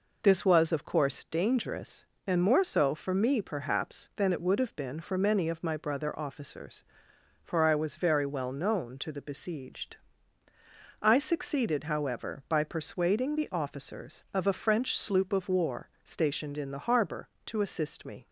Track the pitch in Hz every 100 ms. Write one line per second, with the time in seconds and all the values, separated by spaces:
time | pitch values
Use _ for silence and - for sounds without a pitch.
0 | _ _ 202 185 190 170 160 156 - 175
1 | 139 - - 160 202 254 - 82 - -
2 | _ _ - 180 180 285 381 180 139 151
3 | - 190 226 277 - 147 135 101 - -
4 | - - 196 180 175 208 254 - 135 151
5 | - 190 202 214 165 165 165 156 147 139
6 | 147 - 147 - 139 - 71 - _ -
7 | _ _ _ _ - 170 160 151 156 -
8 | 170 151 143 139 127 139 185 208 120 131
9 | - 139 - 139 - 156 131 - - -
10 | - _ _ _ _ _ - - - _
11 | 214 247 - 330 - 277 220 147 147 151
12 | 143 117 98 85 - 156 151 165 - -
13 | 175 220 269 302 - 175 143 139 - -
14 | - - _ 196 180 190 - 214 254 -
15 | - 190 190 196 185 185 156 120 - _
16 | - - 151 - 147 143 139 139 - 247
17 | 190 113 - _ - 214 202 - 151 -
18 | 139 113 -